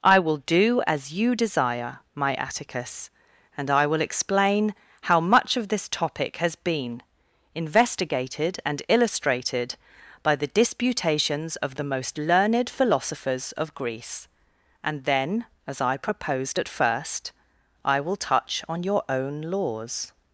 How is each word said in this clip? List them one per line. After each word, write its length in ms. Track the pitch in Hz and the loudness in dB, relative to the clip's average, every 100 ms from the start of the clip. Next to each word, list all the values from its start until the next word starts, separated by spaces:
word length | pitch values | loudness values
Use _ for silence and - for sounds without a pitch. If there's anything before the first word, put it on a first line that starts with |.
I 140 | 190 190 | 8 6
will 200 | 160 151 | 6 -2
do 440 | - 170 220 240 - | 2 4 4 4 2
as 260 | 151 135 | -2 -4
you 220 | 165 233 | 0 0
desire, 640 | 233 226 156 127 120 120 - _ | 2 0 0 0 -2 -6 -10 _
my 180 | - 139 | -4 -2
Atticus, 760 | 135 139 - 139 123 123 - - _ _ _ _ | -2 -4 -8 -8 -8 -8 -12 -14 _ _ _ _
and 140 | - 139 | -6 2
I 160 | 139 | 2
will 160 | 147 156 | 4 2
explain 720 | - - - 196 196 208 214 - _ _ | 0 -2 0 2 4 2 0 -4 _ _
how 180 | - 170 | 2 2
much 360 | 170 233 - | 6 4 4
of 120 | 254 202 | -4 -2
this 200 | 208 - | -4 -4
topic 500 | - 165 - 143 - | -4 -4 -2 -6 -2
has 180 | 170 | -4
been, 480 | - 180 156 123 120 _ _ _ _ _ | -2 -2 -2 -4 -8 _ _ _ _ _
investigated 1040 | 165 160 185 240 - 165 131 131 - 165 185 | -6 2 4 4 0 -2 -2 -4 -4 -4 -2
and 160 | 143 147 - | -4 -4 2
illustrated 880 | 233 233 - 147 127 - 123 123 - _ - - - | 4 4 2 0 0 -2 -4 -4 -10 _ -20 -20 -4
by 120 | 156 | 0
the 120 | 143 143 | 0 2
disputations 1080 | 202 240 - 247 247 170 151 - 147 160 - | 2 2 2 -2 0 0 0 0 -2 -4 -6
of 180 | 139 | -6
the 80 | 131 | -4
most 340 | 143 135 127 - | -4 -4 -4 -4
learned 500 | 151 180 208 233 247 | 2 4 4 2 0
philosophers 840 | - 254 143 - 147 135 131 - | 0 2 2 0 -6 -4 -4 -6
of 240 | - 156 | -6 -6
Greece, 520 | - 123 113 - - - _ _ _ _ _ | -4 -6 -6 -10 -12 -14 _ _ _ _ _
and 220 | 151 151 | -8 -4
then, 400 | 135 135 139 220 233 _ - | 0 0 0 -4 -6 _ -12
as 120 | 135 | -2
I 160 | 127 135 | -2 0
proposed 600 | - 202 - 135 131 - | -4 -4 -2 -2 -2 -4
at 100 | - | -4
first, 640 | - 123 117 160 - - _ _ _ _ _ | 0 2 2 -4 -8 -10 _ _ _ _ _
I 160 | - 139 | 0 0
will 160 | 151 196 | 0 -6
touch 480 | - 131 - - - | 0 0 0 -8 -6
on 140 | 165 | -4
your 200 | 180 202 - | 0 -2 0
own 320 | 131 135 147 | -2 -2 -6
laws. 720 | 160 196 160 110 117 - - _ _ | -4 -2 -2 -4 -8 -8 -10 _ _